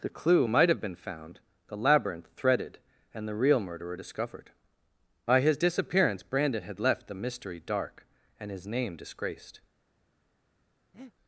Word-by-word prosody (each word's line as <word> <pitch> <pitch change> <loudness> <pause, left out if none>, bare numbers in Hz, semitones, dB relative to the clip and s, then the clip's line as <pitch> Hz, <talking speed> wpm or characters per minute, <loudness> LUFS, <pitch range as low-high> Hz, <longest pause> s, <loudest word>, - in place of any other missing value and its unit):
The - - -4
clue 170 -6 +4
might 125 +9 +5
have 170 - +3
been 95 -5 -6
found, 85 -2 -11 0.3
the 105 - -9
labyrinth 110 - +3
threaded, 130 -1 +1 0.3
and 110 -1 -7
the 105 - -5
real 135 +5 +5
murderer 90 -2 -7
discovered. 95 - -8 0.7
By 130 +2 +5
his 150 +2 +4
disappearance 175 - +2
Brandon 135 -6 -1
had - - -11
left - - +1
the 100 - -8
mystery 100 -4 -7
dark, - - -5 0.3
and 105 -1 -9
his 95 -1 -9
name 115 -4 -3
disgraced. - - -9
110 Hz, 145 wpm, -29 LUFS, 95-135 Hz, 0.7 s, might